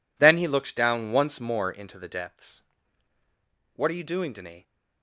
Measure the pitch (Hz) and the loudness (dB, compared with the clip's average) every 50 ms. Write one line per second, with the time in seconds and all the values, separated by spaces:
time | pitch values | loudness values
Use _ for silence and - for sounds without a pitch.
0 | _ _ _ _ 143 156 165 170 175 156 139 139 - - - 120 120 120 120 117 | _ _ _ _ 8 8 8 8 0 0 0 -2 -2 -2 -2 0 0 2 0 0
1 | 113 107 110 135 143 151 - - 120 117 117 110 95 92 - - 101 95 - 95 | -2 0 0 0 0 0 -4 -8 -6 -4 -2 -2 -2 -4 -4 -8 -14 -16 -14 -16
2 | 90 87 87 90 87 87 _ _ - - - - _ _ _ _ _ _ _ _ | -14 -10 -8 -8 -10 -10 _ _ -18 -18 -18 -20 _ _ _ _ _ _ _ _
3 | _ _ _ _ _ _ _ _ _ _ _ _ _ _ _ - 131 160 170 175 | _ _ _ _ _ _ _ _ _ _ _ _ _ _ _ -2 -2 -2 0 -4
4 | 160 143 170 185 185 147 107 101 90 85 85 87 _ _ _ _ _ _ _ _ | -6 -4 -4 -4 -4 -6 -8 -10 -14 -16 -16 -18 _ _ _ _ _ _ _ _